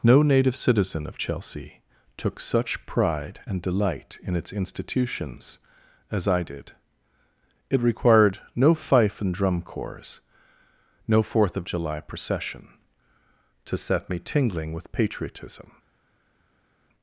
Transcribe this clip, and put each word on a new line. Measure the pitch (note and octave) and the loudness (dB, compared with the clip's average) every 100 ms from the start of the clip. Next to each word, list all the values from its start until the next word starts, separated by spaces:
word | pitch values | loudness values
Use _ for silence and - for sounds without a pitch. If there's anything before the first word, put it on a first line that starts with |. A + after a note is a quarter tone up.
No | A#2 C3+ | 8 6
native | D3+ C3+ C3 | 6 4 2
citizen | - - A2+ F#2 D#2+ | 2 2 2 2 -2
of | D2 - | -8 -8
Chelsea | - D#2 - D2+ C2+ - _ _ _ - | -6 -6 -8 -12 -12 -18 _ _ _ -6
took | G2+ - | -6 -4
such | - A2+ A#2 - - | -2 -2 -2 -8 -4
pride | - F#2+ D2+ D2 - | 0 0 0 -6 -12
and | - F#2+ | -6 -4
delight | F2+ F#2 G2+ C#2+ - - | -2 0 0 -2 -10 -12
in | - F2+ | -4 -4
its | - | -4
institutions | G2+ F#2 - - C3 B2 - D2+ A1+ - - _ _ _ _ _ | -6 -6 -6 -4 -2 -2 -4 -8 -8 -12 -12 _ _ _ _ _
as | G#2 G2 | -2 2
I | F2+ | 0
did. | E2+ C#2+ - _ _ _ _ _ _ _ _ _ _ | 0 -10 -14 _ _ _ _ _ _ _ _ _ _
It | C3+ | 2
required | A#2+ A2+ B2 A2+ G#2 F#2+ - | 2 2 6 8 6 4 -10
no | - C#3 | 2 4
fife | E3 - C3 G#2 - | 4 2 4 4 0
and | G2 | -4
drum | F2+ G2 F2 | 0 0 0
corps, | F2 - A1+ G#1 - - _ _ _ _ _ _ _ _ - | -4 -10 -10 -10 -12 -12 _ _ _ _ _ _ _ _ 0
no | A2 | 2
Fourth | A2 A2+ G2+ G2 | 2 2 2 0
of | |
July | E2+ F2+ D#2+ D2+ | -4 -4 -4 -6
procession, | - - - F#2 - B1+ - _ _ _ _ _ _ _ _ _ | -8 -10 -4 -4 -4 -12 -18 _ _ _ _ _ _ _ _ _
to | - F#2 | -6 -6
set | - F2+ - | 0 -2 -2
me | F2+ | -6
tingling | - D3+ B2 F2 D#2+ | -2 0 0 -2 -6
with | D#2+ - | -8 -8
patriotism. | - A2 - D2+ - - - - _ _ _ _ _ _ _ _ _ _ _ _ _ | -2 -2 -2 -10 -10 -12 -14 -14 _ _ _ _ _ _ _ _ _ _ _ _ _